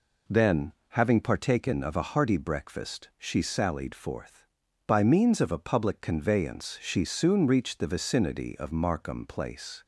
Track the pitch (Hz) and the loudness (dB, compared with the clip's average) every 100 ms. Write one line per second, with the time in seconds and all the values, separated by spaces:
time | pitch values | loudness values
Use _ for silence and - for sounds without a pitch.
0 | _ _ _ 107 110 80 73 _ _ 113 | _ _ _ 4 4 4 0 _ _ 0
1 | 117 113 - 101 - 120 - 71 67 80 | 4 2 2 0 2 0 0 -4 -2 -4
2 | 80 147 135 90 71 73 - - - - | -2 0 0 0 -2 -6 -6 -12 -10 -14
3 | - _ - - 82 - 98 71 65 - | -18 _ -4 -2 -2 -2 -2 -2 -8 -8
4 | - 58 - _ _ _ _ _ - 107 | -8 -8 -12 _ _ _ _ _ 2 4
5 | 107 170 240 220 90 82 - 120 107 - | 6 6 4 2 0 -2 -2 0 0 -4
6 | - 80 76 107 71 50 - - - - | -4 -2 2 2 0 -6 -12 -12 -4 -2
7 | 76 - 165 202 139 131 - - - 87 | -2 0 2 4 4 2 0 -6 -4 -4
8 | - 139 82 64 60 - 69 80 87 82 | 0 0 0 -2 -8 -8 -6 -2 0 -2
9 | - 60 58 - 65 60 - - | -4 -8 -8 -6 -8 -8 -16 -16